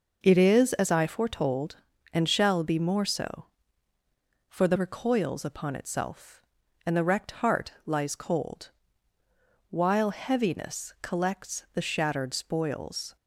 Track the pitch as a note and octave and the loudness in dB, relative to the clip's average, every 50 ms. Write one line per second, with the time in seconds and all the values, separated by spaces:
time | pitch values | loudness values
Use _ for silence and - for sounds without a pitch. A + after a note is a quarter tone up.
0 | _ _ _ _ - F#3+ F#3 F3+ F#3 F#3+ G#3 A#3 B3+ B3 - - G3 - E3+ E3 | _ _ _ _ 6 6 8 8 8 8 8 6 6 4 2 0 2 2 4 2
1 | D#3+ D#3+ - - A3+ A#3 - - D3+ C#3 B2+ C3 C#3+ E3 - - _ _ _ _ | 2 0 -2 -4 -4 -4 -2 -2 0 0 0 -2 -4 -6 -10 -16 _ _ _ _
2 | _ - - E3+ E3 D#3 - - G#3 G3+ F#3+ E3+ D#3+ D#3 D#3+ D#3+ E3 E3+ F#3+ G#3 | _ -2 0 0 2 2 2 4 4 4 4 2 0 0 0 0 2 0 0 0
3 | G3+ - - - - G1+ G1+ - - _ _ _ _ _ _ _ _ _ _ _ | 0 -2 -2 -4 -6 -6 -8 -12 -16 _ _ _ _ _ _ _ _ _ _ _
4 | _ _ _ _ _ _ _ _ _ _ - - F#3+ F3 F3+ G3 F#3 F3 - - | _ _ _ _ _ _ _ _ _ _ 0 0 2 4 4 2 0 -6 -8 -6
5 | - A#3 B3 A3 E3+ C3+ B2+ - - D3 _ - - D3 C3 - - - - C3+ | 0 0 2 2 0 -2 -4 -6 -8 -10 _ -6 -6 -6 -6 -6 -10 -6 -6 -6
6 | - - - - - - - - _ _ _ _ _ _ _ _ _ F3 E3+ E3+ | -6 -6 -10 -14 -20 -20 -20 -20 _ _ _ _ _ _ _ _ _ 0 0 2
7 | E3 F3 F#3 G#3 - - - - - A#3 F3+ - - - - - _ - D#3 D3 | 2 2 0 0 -2 -10 -8 -2 0 0 0 0 -4 -8 -18 -16 _ -4 -2 -2
8 | D3 C#3+ - _ - - F3 D3+ - G1+ G1+ _ - - _ _ _ _ _ _ | -2 -4 -8 _ -4 -4 -2 -2 -2 -6 -12 _ -18 -20 _ _ _ _ _ _
9 | _ _ _ _ _ _ _ _ _ _ _ _ _ _ - E3 F3 F3+ G3 G#3+ | _ _ _ _ _ _ _ _ _ _ _ _ _ _ -4 -2 0 2 2 2
10 | A3 G#3 G3 - - - C4 B3 A#3+ F3+ - - - - - - - - - _ | 0 0 -2 -6 -4 -2 0 0 0 0 -2 -4 -8 -10 -10 -12 -12 -14 -14 _
11 | - - F#3+ F3 F3+ F#3 G3 _ - - - - - _ _ F3+ - - - - | -8 -6 -2 0 0 -2 -2 _ -12 -12 -12 -12 -12 _ _ -6 -4 -4 -2 0
12 | D#3+ D3+ C#3+ C#3+ C3 B2+ - - - _ E3 D#3+ D#3+ D3+ - - - - - - | 0 0 0 -2 -4 -4 -6 -8 -6 _ -4 -2 -2 -2 -4 -6 -8 -10 -10 -10
13 | - - - _ _ | -10 -10 -16 _ _